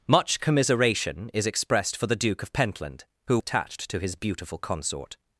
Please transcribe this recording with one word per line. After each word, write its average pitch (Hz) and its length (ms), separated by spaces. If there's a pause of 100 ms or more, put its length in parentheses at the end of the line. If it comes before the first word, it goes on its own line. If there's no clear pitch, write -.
"Much 165 320
commiseration 117 920
is 104 120
expressed 107 500
for - 120
the 117 80
Duke 107 280
of - 100
Pentland, 80 520 (220)
who 120 120
attached - 540
to 98 100
his 90 160
beautiful 90 440
consort. 76 580 (220)